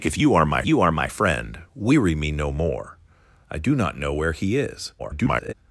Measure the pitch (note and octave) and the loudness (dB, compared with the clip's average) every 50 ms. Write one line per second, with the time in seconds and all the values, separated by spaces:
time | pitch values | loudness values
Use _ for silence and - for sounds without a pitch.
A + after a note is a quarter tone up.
0 | - E2 - - D3+ D3 G#2+ E2+ D#2 D2+ D2 B1+ B1+ - D#3 B2+ F#2 E2 D#2+ D#2 | -2 -2 0 2 4 6 6 6 4 4 2 0 2 2 4 4 4 2 2 0
1 | C2+ C2 - - G#2+ F#2+ D2 A#1 A1+ A1+ A#1 - - _ _ C3 G2+ A#2 D3 D#3 | -2 -4 -2 0 0 0 0 -2 -4 -10 -14 -16 -18 _ _ -4 2 4 4 4
2 | A2 F2 D#2+ D#2 D2+ D2+ D2 D2 D2+ C#2+ C#2+ D2 E2 E2 B1 G1+ - - - _ | 4 2 2 0 -2 -2 -2 -2 -4 -4 -2 -2 -2 -2 -2 -4 -8 -14 -18 _
3 | _ _ _ _ _ _ _ _ _ _ - D#2 D#2 B2 D3 C3 G2+ D2+ - C2 | _ _ _ _ _ _ _ _ _ _ -10 -4 0 0 0 2 0 -2 -2 -4
4 | D2 C#2+ C#2 D2+ D#2 E2 D#2 - F2+ F#2+ A2+ C#3+ C3 - - - - - _ _ | -4 -4 -2 0 -2 -2 -2 -2 -2 -2 0 -2 -2 -4 -8 -12 -14 -14 _ _
5 | G#1+ G1+ - D2+ A#2 C3+ C2 A#1+ - B1+ - _ _ _ | -12 -10 -4 -2 0 0 0 0 -2 -6 -12 _ _ _